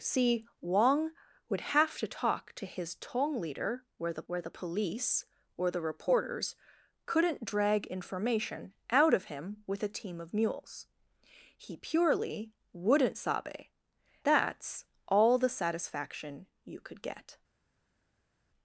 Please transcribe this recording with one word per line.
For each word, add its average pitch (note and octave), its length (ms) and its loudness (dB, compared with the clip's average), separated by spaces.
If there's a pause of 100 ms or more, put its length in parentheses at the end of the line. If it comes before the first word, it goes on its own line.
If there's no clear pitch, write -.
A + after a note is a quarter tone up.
See A#3+ 460 2 (140)
Wong B3+ 500 4 (360)
would F3+ 140 -2
have D#4 380 0
to - 80 -4
talk - 460 -2
to - 120 -10
his F3 300 -8
tong C#4 440 -4
leader F#3+ 460 -4 (140)
where E3+ 140 -2
the D#3+ 160 -8
where F3 140 -2
the E3 100 -8
police F#3 760 -4 (320)
or F3+ 140 0
the F3+ 100 -2
reporters - 760 0 (520)
couldn't E4 400 0
drag G#3 400 2
information F#3+ 880 -4 (160)
out C#4+ 240 6
of F#3 180 -2
him F3 340 -8
with G3 160 -2
a G#3 60 -2
team F3+ 320 -8
of E3 140 -8
mules. - 520 -2 (720)
He - 220 -12
purely A3 760 0 (160)
wouldn't G#3+ 460 4
'sabe,' - 500 -4 (600)
that's - 580 0 (240)
all A3+ 300 6
the B3+ 100 2
satisfaction D#3+ 1000 -6 (180)
you E3 160 -12
could - 180 -14
get. - 380 -10 (1300)